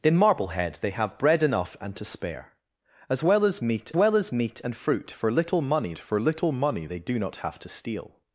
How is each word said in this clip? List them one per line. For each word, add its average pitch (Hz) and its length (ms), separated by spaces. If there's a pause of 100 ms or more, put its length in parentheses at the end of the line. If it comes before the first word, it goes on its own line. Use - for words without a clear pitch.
In 160 140
Marblehead 92 640
they 107 100
have 104 280
bread 151 240
enough 127 360
and 101 160
to 107 100
spare, - 520 (520)
as 135 140
well 202 220
as 190 160
meat 117 340
well 208 220
as 202 160
meat 120 320
and 120 120
fruit - 340
for 110 220
little 170 300
money 131 360
for - 240
little 156 320
money 123 360
they 87 120
do 120 200
not 98 180
have - 220
to - 100
steal. - 520 (140)